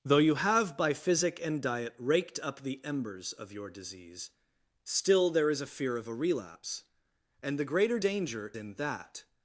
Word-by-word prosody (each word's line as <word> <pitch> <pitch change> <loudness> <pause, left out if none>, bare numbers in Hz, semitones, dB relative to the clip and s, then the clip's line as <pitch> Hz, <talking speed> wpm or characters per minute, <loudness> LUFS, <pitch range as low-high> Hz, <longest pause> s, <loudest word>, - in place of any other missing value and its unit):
Though 140 +1 +6
you 155 0 +6
have 205 +4 +3
by 155 - +2
physic 175 +3 +2
and 155 -3 -2
diet 120 -3 -3
raked 165 +8 +1
up 140 -2 -6
the 135 0 -7
embers 110 -11 -5
of 105 -2 -14
your 100 -1 -10
disease, 90 -2 -12 0.5
still 185 -2 +4
there 160 -2 +3
is 145 -2 -1
a 140 - -6
fear 135 -3 -3
of 115 -1 -6
a 115 - -6
relapse; 115 - -3 0.6
and 140 +1 -3
the 145 -2 -2
greater 210 +9 +3
danger 180 - -2
in 105 -3 -11
that. 145 +7 -6
140 Hz, 180 wpm, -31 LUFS, 115-165 Hz, 0.6 s, Though